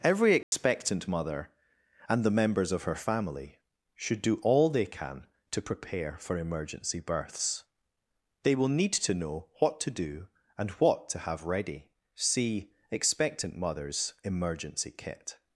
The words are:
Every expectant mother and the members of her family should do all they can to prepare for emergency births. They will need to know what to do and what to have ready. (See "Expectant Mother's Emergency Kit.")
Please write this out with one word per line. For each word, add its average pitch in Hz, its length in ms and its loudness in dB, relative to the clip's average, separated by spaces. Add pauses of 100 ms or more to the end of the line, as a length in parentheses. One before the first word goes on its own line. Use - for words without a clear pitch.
Every 202 300 6
expectant - 720 2
mother 80 440 -2 (580)
and 117 140 4
the 107 80 6
members 104 400 4
of 90 120 0
her 82 120 0
family 80 640 -4 (340)
should - 300 -4
do 110 160 4
all 143 320 4
they 120 160 0
can 67 400 -10 (240)
to 104 100 -2
prepare 80 560 -6
for 90 220 -4
emergency 82 600 -6
births. - 680 -4 (760)
They 139 140 4
will 131 140 4
need 180 240 2
to - 200 0
know 82 360 -4 (100)
what 160 220 2
to 143 100 -4
do 82 360 -6 (300)
and 101 140 -2
what - 380 4
to - 100 -6
have 80 260 -4
ready. 87 460 -4 (240)
(See 113 560 0 (180)
"Expectant - 680 -2
Mother's 73 680 -4
Emergency 82 680 -4
Kit.") - 480 -12 (180)